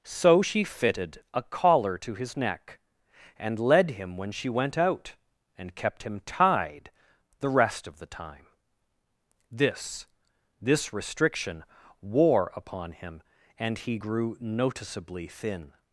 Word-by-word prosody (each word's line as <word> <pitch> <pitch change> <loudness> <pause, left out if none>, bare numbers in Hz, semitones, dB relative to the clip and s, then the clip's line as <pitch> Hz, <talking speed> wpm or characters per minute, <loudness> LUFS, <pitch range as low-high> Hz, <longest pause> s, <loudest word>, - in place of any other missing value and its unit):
So 175 0 +6
she 210 +2 +2
fitted 95 - -2
a - - -2
collar 145 - +4
to 115 +5 -9
his 125 0 -8
neck 120 -10 -5 0.6
and 110 +1 -4
led 145 +8 +6
him 95 -6 -10
when 95 +2 -7
she 130 - -5
went 130 +5 -1
out, 175 0 0 0.4
and 90 0 -13
kept 115 - -4
him 105 -5 -8
tied 110 - +2 0.5
the 140 - -1
rest 135 -1 +2
of - - -19
the - - -15
time. - - -15 1.0
This - - -1 0.5
This - - +1
restriction 80 -1 -2 0.4
wore 140 - +4
upon 90 -3 -10
him 85 -1 -15 0.4
and 115 -1 -3
he 115 +2 -5
grew 110 +1 -3
noticeably 105 -7 -5
thin. 85 -11 -8
115 Hz, 130 wpm, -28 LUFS, 95-135 Hz, 1.0 s, So